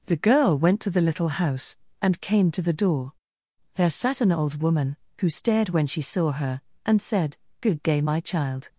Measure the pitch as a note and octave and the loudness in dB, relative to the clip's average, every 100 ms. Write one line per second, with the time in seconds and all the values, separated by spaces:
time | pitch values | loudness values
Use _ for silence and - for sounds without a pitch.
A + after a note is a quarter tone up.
0 | - E3 G#3 C#4+ B3 C#3+ E3 G3+ G3+ F3+ | -2 0 2 4 4 2 2 2 0 0
1 | E3 D#3 E3 C#3+ E3 C3 - - - _ | 0 0 -2 0 -2 -2 -6 -10 -20 _
2 | G3 F3 - G#3 F3+ E3+ E3+ D#3+ G3 C#3+ | -2 -2 0 2 2 0 -2 0 0 -2
3 | C3 _ _ _ _ _ _ - F3 - | -6 _ _ _ _ _ _ 0 2 2
4 | B3+ C4+ G#3+ E3 D3+ D3 D#3+ D#3+ C3+ C#3+ | 0 2 0 2 -2 -2 0 0 0 -6
5 | - - F3+ - A#3+ A3 G3+ E3+ D3 - | -16 -4 -2 0 0 0 0 0 0 -2
6 | C#3 F#3 D#3+ C#3 C3+ C3 _ - - G#3+ | -2 0 -2 -2 -4 -6 _ -8 0 0
7 | - F#3+ D3+ - - - A#3 D#3 - D3 | 2 0 -2 -6 -20 -4 -2 0 0 0
8 | D3 D#3 - E3+ C#3 C3 - | 0 -2 -2 -4 -4 -6 -10